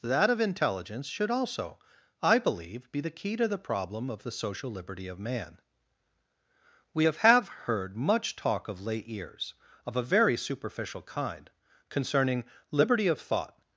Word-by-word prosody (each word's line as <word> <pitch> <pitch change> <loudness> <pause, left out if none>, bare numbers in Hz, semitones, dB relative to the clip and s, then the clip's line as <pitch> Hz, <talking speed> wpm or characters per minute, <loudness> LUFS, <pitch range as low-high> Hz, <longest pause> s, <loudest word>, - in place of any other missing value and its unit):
That 135 - +4
of 240 -2 +2
intelligence 130 - -1
should 210 +9 -1
also, 245 +1 -2 0.4
I 225 - +7
believe, 120 - -3
be 145 - -2
the 165 - -3
key 200 +7 -5
to 230 -1 +3
the 205 -2 -2
problem 110 - -4
of 105 -3 -8
the 120 - -6
social 115 +1 -5
liberty 95 -1 -9
of 90 +1 -10
man. 120 +2 -5 1.3
We 160 0 +4
have 160 -1 +4
have 235 +2 +9
heard 100 -3 -4
much 210 - +2
talk - - -1
of 100 -1 -8
late 110 0 -3
years, 105 -6 -7 0.3
of - - -7
a 125 - +1
very 125 - +5
superficial - - -5
kind, - - -6 0.4
concerning 135 -3 +1 0.2
"liberty 215 - +4
of 160 -5 +2
thought." - - -3
125 Hz, 160 wpm, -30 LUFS, -, 1.3 s, have